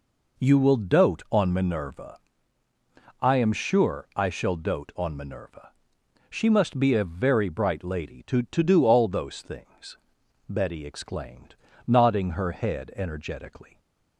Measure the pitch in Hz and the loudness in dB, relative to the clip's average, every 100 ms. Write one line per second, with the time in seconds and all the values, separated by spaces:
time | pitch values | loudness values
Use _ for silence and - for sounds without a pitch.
0 | _ _ _ _ 131 139 135 131 95 156 | _ _ _ _ 2 4 4 2 2 4
1 | 180 82 - 110 92 90 92 82 71 - | 4 0 -2 0 2 0 0 -2 -6 -12
2 | - - _ _ _ _ _ _ _ _ | -18 -18 _ _ _ _ _ _ _ _
3 | - _ 127 135 110 110 - 196 131 71 | -20 _ 2 4 2 0 0 2 2 -2
4 | - - 98 - 107 87 80 78 73 - | -8 -2 -2 -2 -4 -2 -4 -4 -6 -6
5 | 87 73 71 90 - - - _ _ _ | -6 -6 -10 -12 -16 -20 -20 _ _ _
6 | _ _ _ - 226 214 180 135 135 113 | _ _ _ -2 2 2 2 0 2 2
7 | 92 85 131 120 101 82 98 80 90 92 | 0 -2 0 2 0 0 -2 -2 -4 -6
8 | 76 123 - 123 120 - 165 190 117 123 | -6 -14 -4 -2 -2 -2 4 4 6 4
9 | 110 90 71 - - 78 _ _ - - | 4 -2 -6 -12 -12 -14 _ _ -20 -20
10 | _ _ _ _ - 104 92 82 73 - | _ _ _ _ -10 -4 -4 -4 -10 -14
11 | - 87 64 62 - - _ _ - 123 | -10 -10 -10 -18 -20 -20 _ _ 2 4
12 | 120 101 92 82 92 85 107 73 65 - | 4 2 -2 -2 -4 -4 -4 -6 -8 -8
13 | 90 78 - 76 78 - - _ _ _ | -8 -8 -10 -12 -12 -20 -20 _ _ _
14 | _ | _